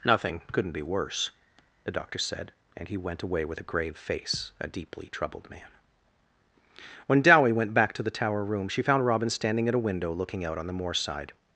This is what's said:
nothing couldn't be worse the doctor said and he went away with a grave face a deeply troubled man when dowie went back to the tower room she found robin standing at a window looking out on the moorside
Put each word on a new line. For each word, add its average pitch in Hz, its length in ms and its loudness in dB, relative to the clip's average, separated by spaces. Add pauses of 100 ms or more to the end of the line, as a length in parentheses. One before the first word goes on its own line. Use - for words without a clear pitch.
nothing 101 380 2 (100)
couldn't 92 200 0
be 76 100 -6
worse 80 500 -4 (520)
the - 80 -4
doctor - 280 -8
said - 320 -6 (260)
and - 100 -10
he 104 100 -6
went 90 260 -6
away 87 220 0
with 78 140 -8
a - 40 -12
grave 82 340 -4
face - 600 -6
a 80 80 -6
deeply - 440 -12
troubled - 380 -8
man 85 100 -16 (1500)
when 139 140 6
dowie 147 300 10
went 110 220 0
back 110 200 4
to - 100 -6
the 107 80 0
tower 107 320 0
room 101 260 -2
she - 120 -2
found 135 240 4
robin 117 240 2
standing 113 380 0
at 117 80 2
a 123 40 4
window 90 340 -2
looking 92 320 -4
out 80 120 -4
on 82 100 -6
the 90 60 -4
moorside 85 580 -4 (240)